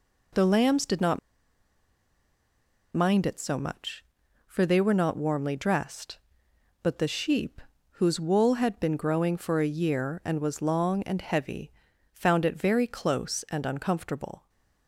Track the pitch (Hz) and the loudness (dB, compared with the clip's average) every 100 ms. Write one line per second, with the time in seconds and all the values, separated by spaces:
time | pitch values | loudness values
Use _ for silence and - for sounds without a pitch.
0 | _ _ _ - 185 208 254 277 - 185 | _ _ _ 2 4 6 4 2 0 0
1 | 175 - _ _ _ _ _ _ _ _ | 0 0 _ _ _ _ _ _ _ _
2 | _ _ _ _ _ _ _ _ _ 165 | _ _ _ _ _ _ _ _ _ 0
3 | 180 202 - - - 143 139 - - - | 4 4 2 -4 -6 -4 -4 -8 -14 -16
4 | _ _ _ _ _ - 175 180 202 196 | _ _ _ _ _ 0 4 4 4 2
5 | 165 - 151 147 143 139 196 170 - - | 2 0 -2 0 -2 -2 0 0 -2 -14
6 | - - _ _ _ _ _ _ 175 - | -18 -20 _ _ _ _ _ _ -4 -2
7 | 156 - - 277 - - - _ _ _ | -4 -2 0 0 -2 -12 -20 _ _ _
8 | 175 170 160 196 233 247 240 202 160 151 | 0 0 0 4 4 2 0 0 -2 0
9 | 156 160 170 170 - 160 151 151 170 135 | 0 0 0 -2 -2 0 0 0 0 0
10 | 131 156 - 156 151 147 151 165 175 196 | -2 -6 -4 -2 -2 -2 0 0 0 -2
11 | - 185 - 160 - 139 147 _ _ _ | -4 -6 -2 -2 -2 -10 -12 _ _ _
12 | _ - 185 170 165 - 185 226 240 - | _ -2 2 4 2 0 0 0 0 -2
13 | 175 131 120 - - 151 131 139 - 170 | -2 -2 -4 -8 -6 -6 -4 -4 -2 -4
14 | - 147 - - _ _ _ _ | -4 -8 -8 -14 _ _ _ _